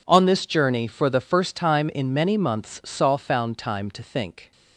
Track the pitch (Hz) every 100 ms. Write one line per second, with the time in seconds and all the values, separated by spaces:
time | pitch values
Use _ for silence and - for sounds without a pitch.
0 | - 180 185 190 - 165 135 120 117 -
1 | 143 127 - 180 185 - 170 147 151 143
2 | 131 139 175 214 160 110 - - - -
3 | 147 139 - 131 117 113 120 101 104 -
4 | 113 143 92 - - _ _